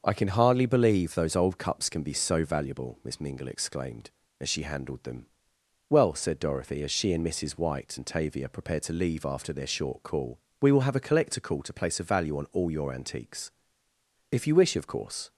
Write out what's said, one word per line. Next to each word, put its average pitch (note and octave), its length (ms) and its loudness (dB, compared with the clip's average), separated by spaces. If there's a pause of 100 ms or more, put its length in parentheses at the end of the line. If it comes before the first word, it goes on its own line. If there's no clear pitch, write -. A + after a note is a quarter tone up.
"I G#2 100 2
can G2+ 160 0
hardly B2 360 6
believe A2+ 480 4
those D#2+ 220 0
old F2+ 240 2
cups - 280 -2
can E2 140 -4
be C#2+ 120 -4
so E2 300 0
valuable," C#2 600 -4
Miss A#1+ 180 -10
Mingle C2+ 260 -6
exclaimed, B1+ 600 -8 (300)
as C#2+ 100 -4
she D2+ 140 -2
handled C#2 400 -8
them. B1 240 -12 (640)
"Well," B2+ 240 6
said D#2 240 -4
Dorothy, C#2 420 -4
as D2 100 -4
she F#2+ 220 2
and E2 100 2
Missus D#2+ 340 -4
White D#2 420 -4
and C2 100 -10
Tavia D2 400 -2
prepared - 360 -4
to E2 160 -4
leave E2 260 0
after C2+ 280 -4
their C#2 140 -6
short - 360 -4
call, B1+ 360 -4 (220)
"we C#3 100 8
will C3+ 160 6
have C3 80 -2
a C3 120 -2
collector D#3 340 2
call D2 220 -4
to - 160 -12
place E2+ 200 0
a F2 60 -4
value D#2+ 320 0
on C#2+ 160 -4
all F2 180 0
your D2 220 -2
antiques, - 580 -10 (800)
if B2 160 0
you D3+ 80 4
wish. F3+ 220 6
Of E2 100 -2
course - 400 -6 (100)